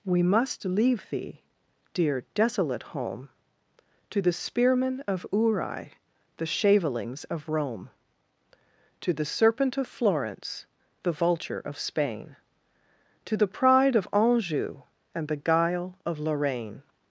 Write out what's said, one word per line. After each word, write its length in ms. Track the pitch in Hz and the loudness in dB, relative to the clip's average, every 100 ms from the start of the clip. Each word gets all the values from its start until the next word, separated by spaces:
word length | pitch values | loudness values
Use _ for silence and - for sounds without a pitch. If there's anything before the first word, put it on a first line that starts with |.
we 180 | 196 180 | 2 2
must 420 | 175 202 262 - | 4 2 0 -4
leave 400 | 185 185 247 247 - | -2 2 2 0 -4
thee, 300 | 135 - 156 _ _ _ _ _ | -6 -6 -12 _ _ _ _ _
dear 320 | - 156 135 - | -2 0 0 -4
desolate 480 | - 233 - 156 120 | 0 2 2 -2 -2
home, 480 | - 147 123 110 135 _ _ _ _ _ _ _ _ | -6 -6 -6 -6 -12 _ _ _ _ _ _ _ _
To 100 | 208 | 0
the 140 | 180 | 0
spearmen 720 | 165 - - 247 254 262 262 233 | -2 -4 2 4 4 0 -2 -4
of 200 | 185 - | -4 -2
Uri, 600 | 214 226 202 113 95 - - _ _ _ - | 2 2 2 -2 -6 -12 -18 _ _ _ -8
the 80 | 160 | -4
shavelings 760 | - 202 202 165 117 107 131 | 2 4 4 2 -2 -6 -8
of 240 | - 165 151 | -6 -8 -2
Rome, 420 | 156 143 110 123 _ _ _ _ _ _ _ _ _ _ _ | -2 -2 -6 -12 _ _ _ _ _ _ _ _ _ _ _
To 120 | - | -4
the 120 | 151 | -2
serpent 520 | 147 - 226 226 269 269 | -4 2 2 4 -2 -2
of 80 | |
Florence, 800 | 254 - 233 160 113 95 - - - _ _ _ | -8 0 0 2 -2 -6 -12 -14 -18 _ _ _
the 80 | 185 | -4
vulture 500 | 160 170 170 - 101 | 0 0 0 -4 -6
of 160 | - 147 | -6 -8
Spain, 580 | - - 143 107 - 135 _ _ _ _ _ _ _ _ | -6 -2 -2 -4 -12 -18 _ _ _ _ _ _ _ _
To 120 | - 214 | -6 -2
the 100 | 202 | -2
pride 480 | - 262 262 269 | 2 4 6 4
of 120 | 233 180 | 2 2
Anjou, 720 | 208 233 240 175 151 107 143 _ _ _ | 2 4 2 0 -2 -2 -6 _ _ _
and 140 | 170 151 | -8 -4
the 100 | 151 | -2
guile 640 | 165 165 170 180 180 180 | 2 2 2 -2 -6 -8
of 160 | - 151 | -6 -4
Lorraine. 600 | 156 151 143 127 110 104 _ _ _ | -2 0 0 -2 -6 -10 _ _ _